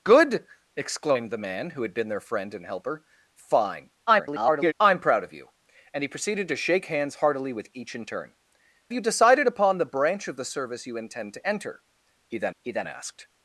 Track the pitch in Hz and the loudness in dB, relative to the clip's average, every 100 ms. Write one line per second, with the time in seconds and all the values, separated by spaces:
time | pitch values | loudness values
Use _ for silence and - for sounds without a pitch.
0 | - 269 330 208 - - _ - - - | 8 8 8 0 -8 -20 _ -10 -8 -6
1 | 156 127 113 117 101 95 160 139 113 113 | 0 0 0 -6 -6 -6 -8 -6 -6 -4
2 | 107 104 - 110 98 101 87 95 123 151 | -4 -6 -6 -6 -6 -12 -10 -8 -8 -10
3 | _ _ _ _ - 135 101 80 - _ | _ _ _ _ 0 2 2 -6 -14 _
4 | - 214 190 147 - 151 165 - 208 180 | 2 4 2 0 0 2 0 4 4 4
5 | 156 113 87 76 67 _ _ _ _ 143 | 2 2 0 -16 -20 _ _ _ _ -8
6 | 139 147 - 208 175 135 - 185 - 151 | -8 -6 -6 -4 -4 -4 0 0 0 -4
7 | 143 - 151 139 135 113 - 127 117 120 | -4 0 0 0 -4 -8 -10 -14 -12 -12
8 | 110 98 67 _ _ _ _ _ _ 247 | -10 -10 -10 _ _ _ _ _ _ -4
9 | 220 - 233 262 262 - 196 185 139 135 | -2 6 6 8 4 2 2 2 -2 0
10 | 151 202 175 131 127 - 123 120 127 113 | 0 0 -8 -8 -8 -6 -8 -8 -10 -10
11 | 113 123 104 - 185 208 - - _ _ | -10 -12 -12 -6 -4 -4 -6 -14 _ _
12 | _ _ _ 113 98 - 120 110 87 62 | _ _ _ -4 -4 -6 -6 -6 -6 -10
13 | - - - _ | -16 -16 -20 _